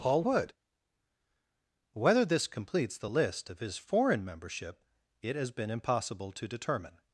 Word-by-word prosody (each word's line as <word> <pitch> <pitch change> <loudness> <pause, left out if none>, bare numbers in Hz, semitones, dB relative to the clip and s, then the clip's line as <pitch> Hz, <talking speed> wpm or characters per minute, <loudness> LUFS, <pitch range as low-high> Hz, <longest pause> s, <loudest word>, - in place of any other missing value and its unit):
Paul 135 +5 +4
wood 260 +8 +2 1.4
whether 250 - +7
this 165 -9 +3
completes 105 -5 -2
the - - -6
list - - +1
of 90 -2 -13
his 105 -6 -5
foreign 200 - +3
membership 90 -1 -9 0.4
it 130 +6 -3
has 130 -4 -2
been 110 -3 -5
impossible 115 -4 -2
to 110 +3 -8
determine. 90 -8 -4
115 Hz, 145 wpm, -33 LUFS, 95-135 Hz, 1.4 s, whether